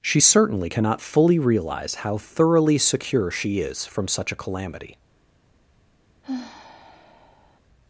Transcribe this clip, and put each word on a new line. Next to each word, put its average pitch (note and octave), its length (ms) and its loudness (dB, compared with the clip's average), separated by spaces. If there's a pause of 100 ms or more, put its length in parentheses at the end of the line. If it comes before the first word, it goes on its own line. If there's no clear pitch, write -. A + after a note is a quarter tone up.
She - 160 0
certainly C#3+ 520 4
cannot G#2+ 340 0
fully E3+ 380 4
realize E2 560 0
how G#2+ 240 -6
thoroughly D#3+ 580 2
secure A2+ 540 0
she G2+ 300 -4
is C2+ 260 -6
from F#2+ 240 -6
such - 240 -6
a - 40 -10
calamity. F#2 600 -10 (3000)